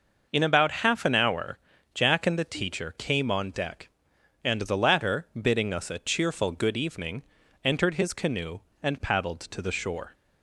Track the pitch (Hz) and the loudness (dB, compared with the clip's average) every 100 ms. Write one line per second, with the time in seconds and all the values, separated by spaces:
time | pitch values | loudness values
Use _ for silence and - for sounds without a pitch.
0 | _ _ _ 147 156 151 151 - 226 233 | _ _ _ 0 4 6 4 2 0 2
1 | 160 117 117 85 - - _ _ _ - | 2 4 4 0 -6 -12 _ _ _ 0
2 | 123 165 180 170 165 - 92 - 80 - | 2 4 2 0 -4 -4 -6 -6 -10 -10
3 | - 139 131 98 95 90 85 - - _ | -2 0 2 0 0 -4 -6 -8 -20 _
4 | _ _ _ _ 127 113 98 98 120 175 | _ _ _ _ -2 -2 0 2 4 4
5 | 113 113 - 120 117 113 107 90 - 87 | 2 -2 -4 -2 0 2 0 -4 -6 -8
6 | - - 165 - 98 85 110 107 156 - | -4 -2 -2 0 -4 0 -2 0 -6 -6
7 | 82 107 - _ _ _ 131 147 180 165 | -8 -8 -14 _ _ _ -2 2 0 0
8 | 175 - 165 110 82 80 _ _ 147 139 | -4 -2 -2 -2 -4 -10 _ _ -4 -4
9 | - 98 87 82 - - 92 - 98 85 | 2 2 2 -6 -8 -6 -4 -4 -4 -6
10 | - _ _ _ | -10 _ _ _